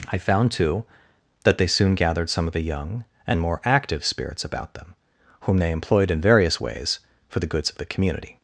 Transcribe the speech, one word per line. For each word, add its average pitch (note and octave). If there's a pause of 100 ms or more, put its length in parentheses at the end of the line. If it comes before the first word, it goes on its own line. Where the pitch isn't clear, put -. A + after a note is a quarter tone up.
I -
found, G#2+
too, F2 (580)
that G2
they F#2
soon F#2+
gathered E2+
some E2+
of E2
the E2
young D#2+ (240)
and F2
more E2
active A#2+
spirits -
about -
them, - (460)
whom F#2+
they E2
employed F#2
in D#2+
various G2
ways B1 (280)
for -
the E2+
goods D#2
of -
the D2
community. -